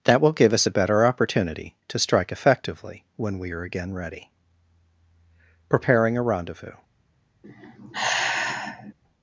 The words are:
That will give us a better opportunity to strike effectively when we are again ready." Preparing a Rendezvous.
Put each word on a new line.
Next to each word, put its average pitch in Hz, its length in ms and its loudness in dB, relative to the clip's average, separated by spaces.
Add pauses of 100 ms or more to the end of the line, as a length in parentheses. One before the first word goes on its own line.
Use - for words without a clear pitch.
That 127 160 4
will 151 100 4
give 117 200 6
us 110 160 2
a 101 60 0
better 104 340 2
opportunity 95 680 -2 (140)
to 117 100 -6
strike - 320 0
effectively 101 720 -2 (140)
when 101 200 -4
we 90 140 -8
are 85 120 -8
again 90 280 -8
ready." 87 380 -10 (1400)
Preparing 117 480 2
a 123 60 -2
Rendezvous. 90 560 -4 (2500)